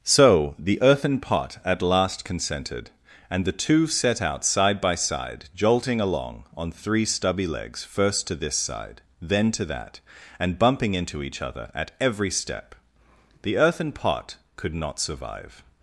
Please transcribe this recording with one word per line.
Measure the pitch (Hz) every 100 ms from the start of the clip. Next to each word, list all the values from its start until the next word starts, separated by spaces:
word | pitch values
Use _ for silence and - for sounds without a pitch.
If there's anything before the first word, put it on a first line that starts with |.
So | - - 135 87 73 -
the | 90 101
Earthen | 127 139 151 135
Pot | - 92 67 -
at | 92 90
last | 90 92 95 -
consented, | - 87 - 73 - 62 57 _ _ - _
and | 90
the | 92
two | - - 156 160
set | - 123 113
out | 80 67
side | - - 98 101
by | 92
side, | 85 - 69 62 58 -
jolting | 90 107 120 127 117
along | 98 76 62 58 - -
on | 85
three | - 104 110
stubby | 110 - 95 90 92
legs | 65 57 -
first | - - 101 101 -
to |
this | 80 76
side, | - - 57 52 - _ _
then | 82 101 110
to | 110
that, | 87 65 50 - _ - - -
and | 90 87
bumping | 117 135 113
into | 92 87 76
each | 69 -
other | 65 64 57
at | 67 - _
every | 131 104 98
step. | - - 58 _ - _ _ _ _ _ _
The | - 104
Earthen | 160 170 160
Pot | - 104 64 - - _ -
could | 87
not | 82 76 -
survive | - 73 58 50 50 - _ _